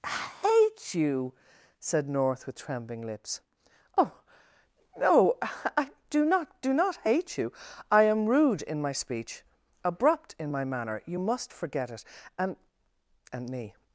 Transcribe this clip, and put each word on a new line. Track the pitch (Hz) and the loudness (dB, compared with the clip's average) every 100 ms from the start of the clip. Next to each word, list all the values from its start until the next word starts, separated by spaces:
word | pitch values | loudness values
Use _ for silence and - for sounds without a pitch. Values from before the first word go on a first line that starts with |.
"Hate | - - - - 403 453 427 440 - | -6 -8 -8 -2 4 6 4 2 -6
you!" | 180 151 135 127 _ _ _ _ _ | 0 2 0 -4 _ _ _ _ _
said | - 156 143 | -2 -2 0
North, | 139 131 127 | 0 0 0
with | - | -8
trembling | - - 127 117 117 | -12 -8 -8 -8 -8
lips. | 113 107 - - _ _ _ _ _ - | -8 -10 -10 -12 _ _ _ _ _ 0
"Oh, | 240 - _ _ _ _ _ _ _ - | 0 -2 _ _ _ _ _ _ _ -2
no, | - 311 190 - | 4 6 6 2
I | - - - - 277 _ _ | -4 -4 -4 -2 -4 _ _
do | 302 | 0
not | 302 370 311 _ | 2 2 -2 _
do | 262 | -2
not | 269 370 - | 0 0 0
hate | 220 285 - - | 0 0 0 -6
you. | 117 - - - - | -6 -6 -20 -20 2
I | 214 | 4
am | 214 220 214 | 6 2 2
rude | 269 302 190 | 4 4 2
in | - 151 | -4 -4
my | 143 | -4
speech, | 135 - 117 113 - _ _ _ _ | -6 -6 -6 -6 -14 _ _ _ _
abrupt | 180 175 285 320 - - | -4 2 2 2 -6 -8
in | 151 | -6
my | 139 | -4
manner. | 135 131 113 107 - | -4 -4 -4 -6 -6
You | 175 | -4
must | 185 247 - | -4 -4 -6
forget | - 151 139 123 | -10 -6 -4 -6
it, | 113 - - - - | -8 -16 -20 -18 -6
and | 190 - _ _ _ _ _ _ _ | -4 -6 _ _ _ _ _ _ _
and | 123 123 | -10 -8
me." | 127 107 _ _ | -8 -10 _ _